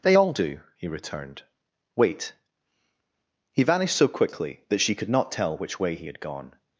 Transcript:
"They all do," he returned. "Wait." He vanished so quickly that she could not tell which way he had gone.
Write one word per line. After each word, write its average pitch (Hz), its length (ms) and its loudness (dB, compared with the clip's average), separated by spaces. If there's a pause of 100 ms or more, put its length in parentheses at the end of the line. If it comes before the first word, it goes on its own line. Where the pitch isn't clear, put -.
"They 190 160 6
all 190 180 6
do," 78 280 -2 (160)
he 87 100 -8
returned. 76 560 -10 (520)
"Wait." 107 380 0 (1160)
He 139 120 2
vanished 175 320 2
so 143 120 6
quickly - 640 -2
that 104 100 2
she 107 160 0
could 104 140 -6
not 127 240 0
tell 82 260 -2
which 87 220 -8
way 87 160 0
he 80 140 -12
had 69 120 -14
gone. 69 340 -12 (260)